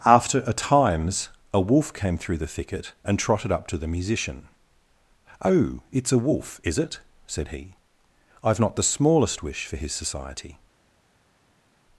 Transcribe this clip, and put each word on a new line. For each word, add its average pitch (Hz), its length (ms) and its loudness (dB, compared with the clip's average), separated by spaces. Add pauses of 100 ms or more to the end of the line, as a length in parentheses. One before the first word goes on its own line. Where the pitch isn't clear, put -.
After 120 420 6
a 113 60 -2
times 98 760 2 (240)
a 101 80 4
wolf 131 320 2
came 87 240 -2
through 82 220 -4
the 78 80 -4
thicket - 460 -10 (100)
and 101 160 0
trotted 107 320 0
up - 160 -2
to 87 100 -6
the 78 100 -6
musician. 85 600 -6 (960)
'Oh! 127 380 2 (100)
it's 127 200 -2
a 131 60 4
Wolf, - 460 -2
is 87 160 -2
it?' - 220 -6 (260)
said - 220 -8
he. 76 260 -14 (680)
'I've 110 160 2
not 107 160 0
the 101 80 -2
smallest 143 600 2
wish 71 240 -8
for - 80 -10
his 71 180 -8
society. 69 680 -10 (1400)